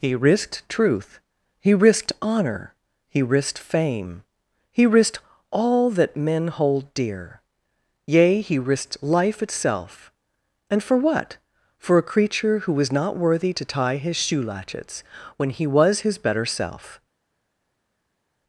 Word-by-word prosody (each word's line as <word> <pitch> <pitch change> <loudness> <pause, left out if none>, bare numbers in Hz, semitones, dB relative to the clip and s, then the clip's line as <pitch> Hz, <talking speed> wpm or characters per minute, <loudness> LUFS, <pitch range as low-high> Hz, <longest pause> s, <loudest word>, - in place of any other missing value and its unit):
"He 135 -4 -1
risked 145 - +1
truth, 225 -1 -1 0.4
he 200 +1 +4
risked 220 +2 +5
honor, 205 - -2 0.3
he 140 - -1
risked 135 +2 0
fame, 105 - -4 0.5
he 240 0 +5
risked 225 -1 +4 0.3
all 245 +2 +2
that 175 -7 0
men 160 +2 -1
hold 140 -4 -1
dear, 100 -10 -7 0.6
yea, 170 +6 +5
he 185 -8 -2
risked 135 +1 -3
life 180 +8 +1
itself, - - -4 0.6
and 205 +1 +2
for 255 +5 +2
what? 310 +5 -1 0.4
for 175 -2 +4
a 165 - -5
creature 215 0 +1
who 185 -2 -2
was 140 -2 0
not 140 +5 -1
worthy 170 +1 0
to - - -5
tie 130 -1 -2
his 170 +4 -5
shoe 150 -5 0
latchets 100 -5 -10 0.3
when 140 -2 -2
he 155 +5 -4
was 155 +9 +4
his 215 -2 -2
better 115 - -2
self." - - -6
165 Hz, 135 wpm, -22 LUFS, 140-210 Hz, 0.6 s, risked